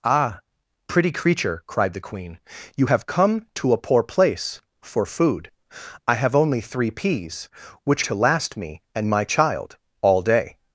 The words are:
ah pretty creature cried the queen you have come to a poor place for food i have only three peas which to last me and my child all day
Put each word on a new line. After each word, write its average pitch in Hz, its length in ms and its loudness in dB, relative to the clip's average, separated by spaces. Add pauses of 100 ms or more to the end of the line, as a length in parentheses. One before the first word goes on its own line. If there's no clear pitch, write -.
ah 127 360 0 (480)
pretty 175 240 2
creature 147 560 -2
cried 95 260 0
the 92 80 -10
queen 90 380 -12 (360)
you 135 120 2
have 123 200 2
come 214 500 0
to 127 180 0
a 110 40 2
poor 120 240 2
place - 600 0 (200)
for - 240 -2
food 110 460 -2 (560)
i 120 80 2
have 120 180 0
only 143 280 2
three 120 280 -2
peas 110 600 -6 (340)
which 143 220 0
to - 120 -4
last 127 440 0
me 82 260 -12 (120)
and 107 140 -2
my 104 160 0
child 120 540 -2 (240)
all 95 180 4
day 113 380 0 (160)